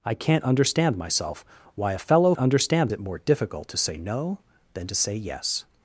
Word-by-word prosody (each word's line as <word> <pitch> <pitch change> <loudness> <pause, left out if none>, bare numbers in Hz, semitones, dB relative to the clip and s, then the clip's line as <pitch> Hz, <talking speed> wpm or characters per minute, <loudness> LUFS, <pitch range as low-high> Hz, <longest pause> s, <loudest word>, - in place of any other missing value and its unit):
I 115 - -2
can't 160 +7 0
understand 140 - +2
myself 85 -2 -2 0.3
why 100 -1 -3
a 95 - -7
fellow 175 +3 +4
understand 135 +1 +2
it 105 - -5
more 95 -4 -9
difficult 140 -9 -2
to - - -11
say - - +3
no 135 - -6 0.3
than 90 -1 -10
to 100 - -8
say 100 +1 +2
yes. 105 -5 -4
125 Hz, 185 wpm, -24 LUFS, 100-155 Hz, 0.3 s, fellow